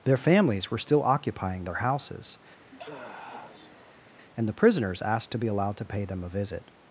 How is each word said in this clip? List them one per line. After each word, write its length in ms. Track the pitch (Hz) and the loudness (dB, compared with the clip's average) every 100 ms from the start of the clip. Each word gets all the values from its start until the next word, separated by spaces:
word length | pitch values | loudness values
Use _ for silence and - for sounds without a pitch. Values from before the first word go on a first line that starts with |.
Their 140 | 127 131 | 4 4
families 540 | - 202 160 98 - | 6 6 6 2 -2
were 80 | 113 | -6
still 240 | - 147 | 2 2
occupying 600 | 127 143 - - 95 92 | 4 2 0 -4 -4 -4
their 120 | 90 | -6
houses, 640 | 85 120 139 - - - - - - - - - 147 - - - - - - - - - - - - - | -2 -2 -2 -6 -10 -12 -14 -18 -20 -20 -18 -16 -14 -14 -16 -14 -16 -16 -20 -20 -20 -20 -20 -20 -20 -12
and 140 | - 110 | -4 -4
the 40 | |
prisoners 480 | - 220 190 98 90 | 6 6 6 -2 -2
asked 280 | 107 113 - | -2 -2 -2
to 60 | 117 | -4
be 80 | 113 | 0
allowed 300 | 101 101 104 | 0 -2 -4
to 80 | |
pay 200 | 107 104 | -6 -4
them 200 | 98 92 | -4 -6
a 40 | 87 | -4
visit. 440 | 95 98 87 - - - | -4 -4 -6 -12 -20 -20